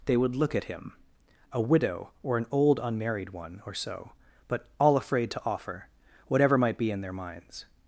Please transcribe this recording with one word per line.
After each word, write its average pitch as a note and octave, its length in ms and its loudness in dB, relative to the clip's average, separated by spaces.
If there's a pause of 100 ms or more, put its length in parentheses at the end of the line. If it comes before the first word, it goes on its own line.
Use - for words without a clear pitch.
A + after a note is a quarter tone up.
They B2 120 2
would B2+ 180 2
look D3 200 0
at G2+ 100 -2
him, - 280 -12 (580)
a A#2+ 100 -2
widow A2 500 0 (120)
or B2+ 140 -2
an A2+ 140 -2
old C#3+ 300 4
unmarried A2 500 -4
one F2 340 -12
or G2+ 80 -10
so, F#2 400 -10 (340)
but - 220 -6 (100)
all D3 180 6
afraid A#2+ 340 0
to - 140 -6
offer, G2 440 -6 (380)
whatever C3+ 300 4
might A#2 200 2
be A2 140 0
in G2 100 -4
their F#2+ 120 -8
minds. F2 520 -12 (240)